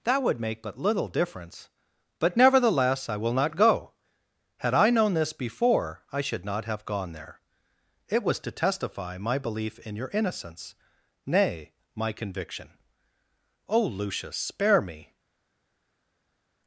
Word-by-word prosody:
"That 265 +3 +2
would 125 - +1
make 110 -1 -4
but 110 -2 -9
little 205 +2 +1
difference. 90 - -4 0.5
But 175 +6 +1
nevertheless 210 - +5
I 105 - -2
will 115 +3 -1
not 140 +5 +1
go. 220 +5 +4 0.7
Had - - -1
I 215 - +7
known 220 -4 +4
this 155 -2 0
before 225 - 0
I 140 0 -1
should 140 -10 -4
not 105 +2 -4
have 110 -1 -5
gone 95 -5 -4
there. 75 -1 -14 0.7
It - - +1
was - - 0
to - - -6
testify 90 0 -3
my 115 +7 -1
belief 110 -5 -5
in 110 -2 -10
your 130 +5 -6
innocence; 180 - -4 0.5
nay, 80 -3 +1 0.2
my 110 0 -2
conviction" 95 -5 -8 0.9
"Oh, 225 +2 +3
Lucius, 100 - -4
spare 205 0 +3
me!" 80 -5 -12
120 Hz, 140 wpm, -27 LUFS, -, 0.9 s, I